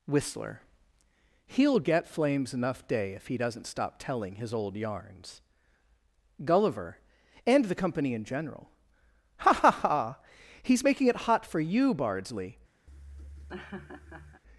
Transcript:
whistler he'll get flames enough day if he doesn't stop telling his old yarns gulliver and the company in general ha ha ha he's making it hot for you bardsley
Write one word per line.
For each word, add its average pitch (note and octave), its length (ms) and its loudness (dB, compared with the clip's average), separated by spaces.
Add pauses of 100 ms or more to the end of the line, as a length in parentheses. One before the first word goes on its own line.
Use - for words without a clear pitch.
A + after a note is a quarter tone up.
whistler A2+ 540 -2 (840)
he'll C4+ 340 4
get E3 280 2
flames C#3 460 0
enough B2 340 -2
day G2+ 260 -2
if F#2+ 140 -14
he B2+ 100 -4
doesn't A#2+ 300 -4
stop - 320 -4
telling G#2+ 360 -6
his A2 180 -8
old G2+ 220 -2
yarns G2+ 680 -8 (1000)
gulliver D3+ 540 2 (480)
and C4 200 6
the F3+ 100 -2
company D#3 380 0
in A2 100 -4
general C3 460 -8 (680)
ha - 160 4
ha C#4 180 6
ha C#3 460 0 (460)
he's B3+ 220 2
making C#4 240 4
it A#3 80 6
hot A3+ 300 2
for - 180 -2
you A3 340 2
bardsley G2 640 -4 (2000)